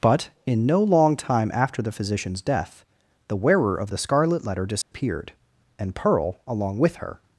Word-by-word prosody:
But, - - +3 0.2
in 115 -3 +1
no 175 +10 +4
long 160 -6 +6
time 115 -5 0
after 130 +3 0
the 110 - -4
physician's 100 -3 -4
death, - - -3 0.4
the 105 - -3
wearer 135 - +3
of 100 - -6
the - - -6
scarlet 155 +2 +2
letter 95 -2 -3
disappeared, 100 0 -5 0.4
and 95 -2 -6
Pearl 90 -2 0
along 100 -4 -3
with 165 +4 +3
her. - - -11
110 Hz, 170 wpm, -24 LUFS, 100-150 Hz, 0.4 s, long